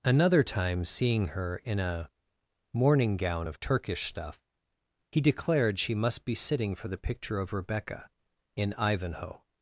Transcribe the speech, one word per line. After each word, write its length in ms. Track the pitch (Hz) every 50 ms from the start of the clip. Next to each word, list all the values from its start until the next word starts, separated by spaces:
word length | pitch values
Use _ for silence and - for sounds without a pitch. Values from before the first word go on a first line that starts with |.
| -
Another 400 | 131 127 143 165 185 180 160 131
time 400 | - - 101 90 90 90 90 87
seeing 440 | - - - 127 123 117 110 101
her 300 | 78 - 95 90 87 90
in 220 | - _ 123 104 101
a. 300 | 92 90 87 82 82 - _ _ _ _ _ _ _ _ _ _ _ _ -
morning 440 | 120 123 139 151 139 123 107 101
gown 320 | 90 92 90 85 82 82
of 120 | 82 76 -
Turkish 480 | - - 135 127 - - 90 - -
stuff, 320 | - - 85 80 76 - _ _ _ _ _ _ _ _ _ _ _ _ _ _ _
he 100 | - 160
declared 580 | 139 151 131 - - - 165 147 120 110 101 -
she 160 | - - 117
must 300 | 107 110 120 - - _
be 100 | - 113
sitting 400 | - - - 151 123 113 101 92
for 140 | - - 95
the 100 | 92 -
picture 420 | - - 120 - - - 110 98
of 120 | 95 -
Rebecca 560 | - 98 92 - 107 107 - - - - - - _ _ _ _ _ _ _ _ _
in 200 | - 104 101 101
"Ivanhoe." 680 | 120 107 104 107 92 92 87 80 - - 87 - - _ _ _ _